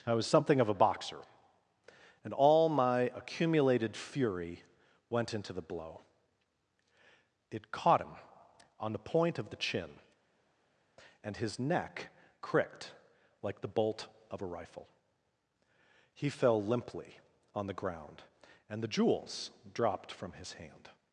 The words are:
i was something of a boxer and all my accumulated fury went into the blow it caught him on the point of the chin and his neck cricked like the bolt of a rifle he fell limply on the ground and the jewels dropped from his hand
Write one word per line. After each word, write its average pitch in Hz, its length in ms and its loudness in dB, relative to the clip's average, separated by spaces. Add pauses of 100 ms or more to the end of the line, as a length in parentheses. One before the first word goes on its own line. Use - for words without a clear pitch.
i 117 100 2
was 113 100 0
something 156 340 6
of 117 80 6
a 107 60 0
boxer 92 460 4 (1040)
and 107 100 -8
all 156 360 6
my 127 320 4 (140)
accumulated 131 800 2
fury 90 680 -4 (460)
went 117 240 -2
into 104 200 -6
the 90 80 -6
blow 82 400 -10 (1500)
it 110 200 -10
caught 151 300 4
him 78 160 -10 (600)
on 107 160 -4
the 104 40 -6
point 165 400 0
of 107 120 -8
the - 80 -14
chin 85 320 -4 (1300)
and 104 160 -8
his 110 200 -4
neck 123 520 -4 (320)
cricked - 500 -2 (480)
like 98 220 -6
the 107 60 -8
bolt 107 400 -2 (220)
of 98 120 -8
a 98 40 -6
rifle 85 420 -12 (1200)
he - 160 -4
fell 117 340 4
limply 101 560 -4 (360)
on 104 120 -2
the 98 80 -6
ground 80 480 -8 (460)
and 110 140 -6
the 117 60 -4
jewels 131 640 -2 (220)
dropped 107 380 0
from 92 220 -12
his - 220 -14
hand - 360 -20 (220)